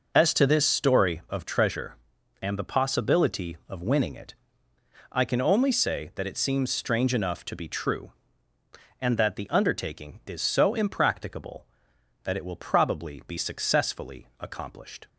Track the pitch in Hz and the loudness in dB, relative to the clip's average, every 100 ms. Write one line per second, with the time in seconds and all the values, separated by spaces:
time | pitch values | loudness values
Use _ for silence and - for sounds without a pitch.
0 | _ 147 170 - 135 151 - - 135 127 | _ 4 4 4 4 4 2 2 4 6
1 | 92 82 - 98 - - 107 80 58 - | 4 0 -6 -8 -2 2 2 0 -8 -14
2 | _ _ _ _ 101 104 - 135 131 - | _ _ _ _ -4 -4 0 0 2 0
3 | 107 175 139 - 87 82 - 90 90 143 | 2 4 2 0 -6 -8 -12 -6 0 0
4 | 90 58 - - _ _ _ _ _ - | 0 -6 -16 -20 _ _ _ _ _ -20
5 | - 131 127 123 131 208 269 - - 76 | -6 -2 0 2 4 4 4 2 0 -2
6 | 78 - 95 - - 135 127 - - 117 | -6 -4 -4 -2 -2 0 0 -4 0 2
7 | 127 123 95 85 - 87 82 - - 85 | 2 2 0 -4 -8 -8 -8 -4 -2 -4
8 | - _ _ _ _ _ _ - _ _ | -8 _ _ _ _ _ _ -20 _ _
9 | 127 113 107 95 101 160 202 113 85 76 | 0 2 2 0 0 2 2 0 -6 -8
10 | 76 78 - 85 - - 165 226 208 - | -12 -12 -12 -6 -2 2 2 2 -2 2
11 | 135 - 101 80 - - _ _ _ _ | 0 0 -8 -10 -12 -14 _ _ _ _
12 | _ _ - 95 85 87 - 175 143 85 | _ _ -4 -4 -4 -10 0 2 2 -2
13 | 80 71 - 82 - 82 - 151 - - | -6 -10 -8 -6 -6 -6 0 0 0 -8
14 | 67 65 - _ - - 69 52 52 - | -10 -12 -16 _ -12 -8 -10 -12 -16 -18
15 | - | -20